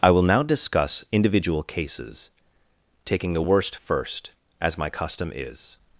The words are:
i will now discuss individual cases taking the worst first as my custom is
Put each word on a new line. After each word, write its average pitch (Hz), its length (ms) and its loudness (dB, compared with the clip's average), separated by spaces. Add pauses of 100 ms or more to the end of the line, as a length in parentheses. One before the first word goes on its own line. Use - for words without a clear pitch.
i 92 60 8
will 90 140 6
now 98 180 4
discuss 139 720 0
individual 98 500 2
cases - 680 -8 (720)
taking 90 280 -2
the 82 80 0
worst 92 360 2
first - 580 -6 (300)
as 82 160 -2
my 76 120 -4
custom - 460 -6
is 67 440 -12 (220)